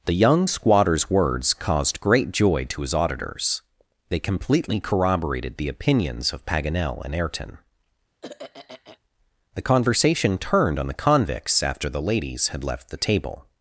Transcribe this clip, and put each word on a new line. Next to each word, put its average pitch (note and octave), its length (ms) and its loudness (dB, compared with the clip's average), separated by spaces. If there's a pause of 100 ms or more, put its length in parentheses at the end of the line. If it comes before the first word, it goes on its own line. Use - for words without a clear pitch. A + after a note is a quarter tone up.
The F2 80 0
young C#3 340 4
squatter's G2+ 640 4
words C#2+ 420 2
caused - 480 -2
great G#2 320 2
joy E2 380 2
to - 120 -6
his C2+ 120 -4
auditors. - 680 -4 (460)
They E2+ 120 -2
completely G#2+ 600 0
corroborated E2 800 0
the D2 100 -4
opinions C2+ 640 0
of - 140 -12
Paganel D#2 580 -2
and C#2 100 -6
Ayrton. - 440 -6 (2000)
The - 80 -6
conversation B2 760 2
turned D#3 400 0
on F#2+ 80 -2
the C#2 80 -6
convicts A#2 680 0
after C#2+ 280 -4
the C#2+ 100 -4
ladies D2+ 480 -2
had C#2 140 -8
left C2 260 -6
the - 80 -12
table. - 500 -2 (140)